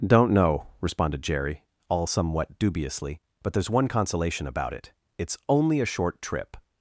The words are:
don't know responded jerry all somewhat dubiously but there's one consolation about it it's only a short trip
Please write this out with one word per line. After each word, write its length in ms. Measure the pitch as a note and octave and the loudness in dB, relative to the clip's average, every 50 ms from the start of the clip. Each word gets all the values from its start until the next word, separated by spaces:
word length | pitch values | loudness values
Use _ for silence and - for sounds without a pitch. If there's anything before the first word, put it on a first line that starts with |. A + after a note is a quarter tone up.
| - | 4
don't 260 | F#2 A#2+ A2+ B2 A2 | 6 6 6 8 6
know 360 | G2+ G2 F2+ E2 D2+ C#2+ - - - _ | 6 6 6 4 2 0 -4 -10 -12 _
responded 400 | - E2+ - - F2 D#2 D2 C#2 | -6 -4 0 0 0 0 0 -4
jerry 420 | - - D#2+ C#2 C#2 D2 D2+ - _ _ _ _ _ | -4 -2 -2 -2 -2 -4 -6 -8 _ _ _ _ _
all 200 | _ F2+ F2 E2+ | _ -2 0 0
somewhat 520 | E2 - - F2 E2 D#2+ D#2+ D#2 _ - | -2 -2 -2 0 0 0 -2 -4 _ -4
dubiously 600 | _ A2 G2+ D#2+ E2 D2 C2+ - - D2 C#2+ D#2 - _ _ _ _ | _ -2 0 0 -2 -6 -6 -8 -8 -8 -8 -10 -12 _ _ _ _
but 100 | - G2+ | -8 -2
there's 180 | - G#2 F2+ - | -2 -2 -2 0
one 180 | A2 B2+ C3+ B2 | 0 0 0 2
consolation 580 | - A2+ G2+ - - E2+ E2+ E2+ - - D2 | 0 -2 -2 0 -2 -2 -2 -2 -2 -4 -8
about 280 | C#2 B1 D#2 C#2 B1 | -6 -6 -6 -6 -6
it 200 | B1+ - - - _ _ _ _ _ - | -8 -10 -14 -18 _ _ _ _ _ -10
it's 180 | C#3+ - - - _ - | -8 -8 -8 -10 _ 0
only 320 | C#3 D3 D#3 D#3+ D#3 C#3+ | 2 2 4 2 2 0
a 40 | A#2+ | -2
short 340 | A2 - - F2+ F2 - _ | -2 -2 -2 -2 -2 -4 _
trip 360 | - - - - G1+ _ - - _ _ _ _ | -10 -8 -6 -8 -8 _ -16 -20 _ _ _ _